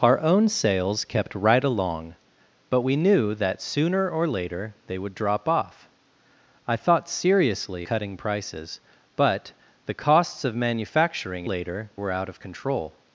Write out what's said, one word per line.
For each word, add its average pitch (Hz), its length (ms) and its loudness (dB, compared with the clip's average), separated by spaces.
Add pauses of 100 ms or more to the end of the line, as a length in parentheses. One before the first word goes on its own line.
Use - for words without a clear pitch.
Our 123 200 6
own 196 280 4
sales 98 560 0
kept - 300 -2
right 110 280 4
along, 87 520 -2 (560)
but 127 100 4
we 131 140 0
knew 151 400 2
that 101 260 -2
sooner 180 480 -2
or 160 180 -2
later 95 460 -4 (140)
they 92 100 -6
would 98 160 -6
drop 104 340 -2
off. 143 440 -4 (760)
I 117 80 2
thought 165 320 2
seriously 110 800 0
cutting 101 320 -4
prices, 98 640 -6 (380)
but 113 340 0 (340)
the 113 80 -6
costs 156 520 2
of 113 100 0
manufacturing 117 960 -2
later 92 540 -4
were 98 160 -4
out 92 160 -4
of 87 100 -16
control. 92 560 -6 (220)